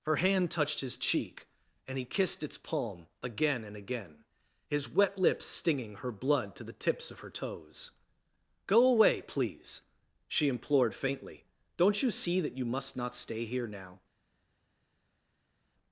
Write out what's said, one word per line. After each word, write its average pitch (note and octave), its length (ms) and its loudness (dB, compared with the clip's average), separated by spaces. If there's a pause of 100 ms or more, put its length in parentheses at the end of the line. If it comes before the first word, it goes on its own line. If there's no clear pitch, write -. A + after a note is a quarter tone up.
Her D#3 120 0
hand F#3 320 2
touched - 320 0
his B2+ 160 0
cheek, - 500 -2 (400)
and C3 100 -6
he B2+ 80 -4
kissed - 380 2
its - 140 -6
palm G#2+ 500 -6 (140)
again B2 420 -2
and G#2 120 -10
again, G2+ 480 -8 (460)
his C#3+ 180 0
wet F3+ 300 2
lips E3 280 2
stinging B2 500 2
her B2 160 -6
blood A2+ 440 0
to A#2 80 -8
the G#2+ 80 -10
tips - 400 -2
of - 80 -14
her G#2 100 -12
toes. F2+ 640 -8 (760)
"Go A#3 200 6
away, G#3 360 6
please," - 600 -4 (460)
she - 200 0
implored B2+ 460 2
faintly. C3 500 -6 (320)
"Don't G3+ 260 4
you B3+ 100 2
see F3 280 2
that D3 160 -2
you B2+ 100 -2
must B2+ 300 0
not B2 200 -4
stay A#2 300 -2
here A#2+ 220 -4
now?" F#2+ 320 -12 (1900)